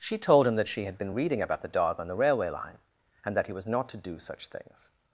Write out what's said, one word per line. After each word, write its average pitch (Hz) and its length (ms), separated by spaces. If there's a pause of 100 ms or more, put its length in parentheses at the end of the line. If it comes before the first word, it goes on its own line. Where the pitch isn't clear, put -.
She - 160
told 143 300
him 117 80
that 107 120
she 104 180
had 95 120
been 98 180
reading 135 280
about 85 200
the - 60
dog 85 320
on 85 80
the 90 80
railway 117 340
line, - 280 (480)
and 104 100
that 101 120
he 107 40
was 95 160
not 123 220
to - 80
do 85 200
such - 300
things. - 420 (240)